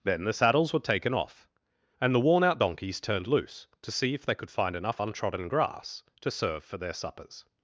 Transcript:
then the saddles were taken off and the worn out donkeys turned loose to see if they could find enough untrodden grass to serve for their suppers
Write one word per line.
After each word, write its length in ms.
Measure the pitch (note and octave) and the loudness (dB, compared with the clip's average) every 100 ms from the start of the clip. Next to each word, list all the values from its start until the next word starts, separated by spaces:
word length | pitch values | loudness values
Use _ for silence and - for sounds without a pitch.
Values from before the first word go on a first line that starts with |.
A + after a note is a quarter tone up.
then 200 | G2+ E2+ | 0 0
the 100 | G2 | -2
saddles 400 | - A#2 C3+ E3 | 4 4 4 2
were 60 | D#3 | 0
taken 340 | - G2+ B2 | 0 0 0
off 340 | B2+ - - _ _ _ _ _ _ | -2 -4 -10 _ _ _ _ _ _
and 160 | B2+ | 2
the 40 | B2+ | 4
worn 240 | C#3 F3 | 6 6
out 180 | F3+ D3+ | 4 4
donkeys 420 | G2 E2 G2 - | 0 0 -6 -6
turned 280 | - G2+ F#2+ | -2 -2 2
loose 400 | C#3 - - - _ | 0 0 -14 -20 _
to 100 | - | -10
see 220 | - B2+ | -4 -2
if 120 | C#3 - | -2 -4
they 100 | A2 | -4
could 160 | - | -4
find 240 | - F#2 F2 | -2 0 0
enough 260 | G2+ - | -4 -2
untrodden 480 | G#2+ G#2 G2+ F#2 F2 | -4 -2 -2 -2 -2
grass 560 | D3 C#3 - - - _ _ | 0 0 -2 -14 -16 _ _
to 100 | C#3 | -6
serve 320 | - G2 D#2 | -2 -2 -4
for 140 | - F#2 | -8 -8
their 160 | F2+ | -6
suppers 520 | - E2 - - - _ _ | -6 -8 -10 -18 -18 _ _